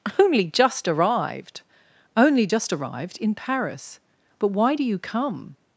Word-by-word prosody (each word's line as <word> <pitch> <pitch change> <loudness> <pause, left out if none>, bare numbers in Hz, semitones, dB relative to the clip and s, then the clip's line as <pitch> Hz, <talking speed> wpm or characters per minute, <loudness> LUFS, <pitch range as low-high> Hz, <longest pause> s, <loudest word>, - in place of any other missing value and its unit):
Only 320 - +5
just 250 +7 +2
arrived! 170 +8 -1 0.6
Only 260 -8 +5
just 225 +3 -1
arrived 170 +2 -7
in 215 -1 -2
Paris! 260 +4 -5 0.4
But 205 -1 +1
why 235 +9 +2
do 290 - -2
you 210 -7 -2
come 240 +10 -6
225 Hz, 135 wpm, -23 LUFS, 190-260 Hz, 0.6 s, Only